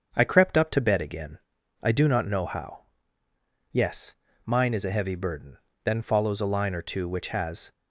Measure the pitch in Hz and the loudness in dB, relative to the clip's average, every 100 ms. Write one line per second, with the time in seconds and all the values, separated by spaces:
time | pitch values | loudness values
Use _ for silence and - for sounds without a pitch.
0 | _ - 123 185 185 160 160 - 117 95 | _ 0 4 6 6 2 2 2 2 2
1 | 76 78 73 76 _ _ _ _ - 113 | 0 -8 -10 -14 _ _ _ _ 0 4
2 | 151 123 - 101 87 85 71 - _ _ | 4 2 0 -2 -2 -6 -8 -16 _ _
3 | _ _ _ _ _ _ _ 123 98 - | _ _ _ _ _ _ _ 0 0 -2
4 | - _ _ _ - 123 123 110 98 107 | -12 _ _ _ -2 0 2 0 0 -2
5 | 95 90 90 76 69 65 _ _ - 113 | -2 -2 -4 -6 -12 -20 _ _ -4 -4
6 | - 107 107 101 101 101 101 90 - 98 | 0 0 2 -2 0 0 -2 -4 -6 -6
7 | 87 90 - 104 85 82 - _ _ | -4 -4 -4 -4 -4 -6 -10 _ _